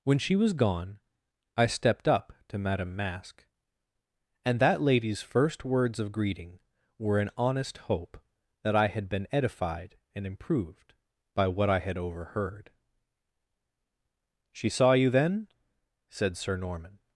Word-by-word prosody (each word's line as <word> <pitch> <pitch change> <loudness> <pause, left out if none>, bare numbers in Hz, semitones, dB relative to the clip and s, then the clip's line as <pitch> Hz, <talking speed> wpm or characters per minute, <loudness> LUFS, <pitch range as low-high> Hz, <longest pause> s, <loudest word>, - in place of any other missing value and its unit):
When 140 +1 +4
she 185 +8 +1
was 215 +1 +4
gone, 100 - -1 0.6
I 120 0 +5
stepped - - +1
up - - +3
to - - -8
Madame 95 -2 -3
Masque, 95 -2 -7 1.0
and 125 -1 +1
that - - +5
lady's 120 -7 +2
first 150 +6 +1
words 125 -3 +1
of 105 -2 -3
greeting 95 -4 -4 0.4
were 105 -1 +1
an 105 0 0
honest 130 +2 -1
hope - - -5 0.4
that 105 0 +1
I 105 0 +6
had 105 -1 -6
been 100 0 -4
edified 95 -12 -2 0.2
and 100 0 -7
improved 95 - -5 0.4
by 100 -1 +3
what 100 +2 +1
I 95 -1 +4
had 95 0 -5
overheard." 90 +4 -6 1.8
"She - - -2
saw 130 0 +6
you, 130 0 +5
then?" 175 - +2 0.6
said 95 -4 -2
Sir 95 +1 -3
Norman. 90 +1 -9
105 Hz, 140 wpm, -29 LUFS, 95-125 Hz, 1.8 s, I